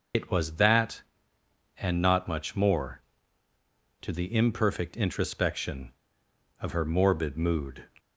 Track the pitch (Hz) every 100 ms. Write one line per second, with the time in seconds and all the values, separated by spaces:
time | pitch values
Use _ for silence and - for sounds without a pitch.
0 | _ - - 90 80 80 104 113 113 -
1 | _ _ _ _ _ _ _ - 92 87
2 | 90 92 - 80 - 98 101 82 67 -
3 | _ _ _ _ _ _ _ _ _ _
4 | - 85 90 113 117 - 107 - 87 -
5 | 98 - 92 - 87 - - 69 64 _
6 | _ _ _ _ _ _ 90 85 78 85
7 | 98 82 78 71 85 82 69 - - _
8 | _